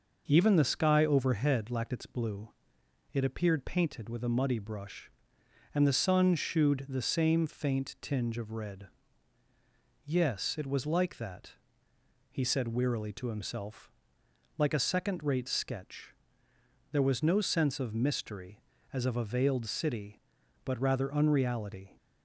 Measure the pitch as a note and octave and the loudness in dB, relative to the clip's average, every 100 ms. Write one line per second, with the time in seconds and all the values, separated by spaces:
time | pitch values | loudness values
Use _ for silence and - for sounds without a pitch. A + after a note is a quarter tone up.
0 | _ _ - D3 G#3 F#3 C#3 - D#3 D3+ | _ _ 4 4 6 4 4 2 2 4
1 | D#3 C#3+ B2+ A2+ C#3+ B2+ G#2+ A#2+ A#2 A2+ | 4 2 2 0 0 0 -2 -4 -4 -6
2 | - B2 A#2 G2+ G#2+ _ _ _ _ _ | -6 -6 -4 -6 -10 _ _ _ _ _
3 | _ C#3 C3 - E3+ D#3+ - F3+ E3+ - | _ -2 -2 0 0 2 0 0 0 -2
4 | G#2+ A#2 A#2+ A#2+ C3+ A#2 G2+ G#2 G2 - | -8 -4 0 0 0 -2 -4 -8 -8 -14
5 | - _ _ _ _ _ _ D3 C#3+ C3+ | -18 _ _ _ _ _ _ 2 4 4
6 | - F#3 F#3 E3+ - D#3+ D3 C#3 C3+ C3 | 2 4 4 2 0 2 2 2 -2 -4
7 | - - D#3+ E3 D#3+ - C#3+ C3+ C3+ - | -2 2 4 4 0 -2 -2 0 -2 -10
8 | - C#3 A#2+ A2+ G#2+ A2 G#2+ F#2+ G2 _ | -4 0 0 -2 -6 -6 -6 -10 -16 _
9 | _ _ _ _ _ _ _ _ _ _ | _ _ _ _ _ _ _ _ _ _
10 | C#3 E3+ D#3 G2+ - - C#3 C3+ C#3+ E3+ | -4 0 0 0 -6 -6 -2 -2 0 0
11 | F3+ - G#2 F2+ - - _ _ _ _ | -2 -4 -10 -10 -18 -20 _ _ _ _
12 | _ _ _ - B2+ C#3 A#2 A#2 B2+ A#2 | _ _ _ -6 -2 -2 -2 0 0 0
13 | G#2+ - B2 G#2+ - A2+ G2+ - - _ | -4 -6 -6 -4 -6 -6 -8 -12 -20 _
14 | _ _ _ _ _ - D3 C#3+ - F#3 | _ _ _ _ _ -2 0 0 0 -2
15 | G3+ F3 D3 C3 B2+ - - G#2+ - - | -2 -2 0 -2 -2 -6 -4 -8 -10 -18
16 | - _ _ _ _ _ _ _ _ D3 | -18 _ _ _ _ _ _ _ _ 2
17 | C3+ B2+ D#3 G3 G3 E3 D3 - B2 A2 | 2 4 2 2 2 2 2 0 -4 0
18 | C3+ - - G2+ F#2 G2+ _ _ _ C3+ | 0 0 -8 -12 -12 -18 _ _ _ -4
19 | B2 A#2 G#2+ B2 C#3 C3 A2 - D#3+ A#2+ | -2 -2 -2 0 2 0 -4 -4 -4 -4
20 | G2+ - _ _ _ _ - B2 C3+ C3 | -10 -16 _ _ _ _ -6 -2 0 0
21 | C3+ D3 D3+ C#3+ B2+ A#2+ G#2 F#2+ F#2+ - | 0 2 4 4 2 -2 -6 -10 -14 -20
22 | _ _ | _ _